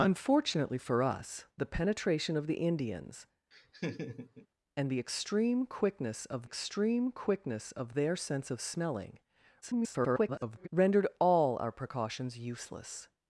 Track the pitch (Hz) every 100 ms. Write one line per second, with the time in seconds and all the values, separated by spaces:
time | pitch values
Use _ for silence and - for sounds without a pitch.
0 | 190 180 - 285 294 165 135 127 - 120
1 | 131 98 - - - - - - 190 214
2 | 202 156 - 156 151 156 170 165 120 90
3 | - - - _ _ - _ - 160 -
4 | - - - - - _ _ - 139 127
5 | - - - 208 233 247 254 - 196 -
6 | 123 113 - 127 117 - - - 214 240
7 | 247 - - 196 139 110 - - 120 131
8 | 147 180 - 139 - 123 - 170 170 113
9 | 87 - _ _ _ _ - 240 226 -
10 | 123 123 208 135 117 - - 160 190 202
11 | 190 - 180 175 143 117 117 - 131 127
12 | 110 - 127 117 117 120 - - - -
13 | - _